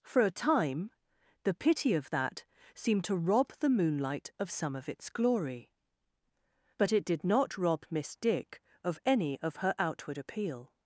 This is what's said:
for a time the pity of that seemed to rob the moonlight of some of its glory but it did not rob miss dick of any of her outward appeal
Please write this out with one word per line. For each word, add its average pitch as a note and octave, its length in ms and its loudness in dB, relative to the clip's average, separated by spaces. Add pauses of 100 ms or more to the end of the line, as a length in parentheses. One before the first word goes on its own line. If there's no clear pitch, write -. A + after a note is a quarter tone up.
for - 180 2
a G3+ 100 2
time F#3+ 600 0 (520)
the F#3+ 100 2
pity C#4+ 400 2
of D3+ 160 0
that C3 360 -4 (300)
seemed G3+ 300 0
to G3+ 100 0
rob F#3+ 380 2
the - 160 0
moonlight D3+ 680 0
of G3 120 -4
some C#3+ 240 -6
of C3+ 140 -8
its - 200 -10
glory F#3 640 -2 (1040)
but G3 140 4
it G#3+ 140 2
did E3 180 -2
not G#3 340 2
rob E3+ 320 0
miss D#3 260 -4
dick - 460 -2 (220)
of F3 220 -4
any F#3 340 2
of D#3+ 180 -4
her F#3 200 0
outward D#3+ 400 -4
appeal C#3+ 560 -8 (120)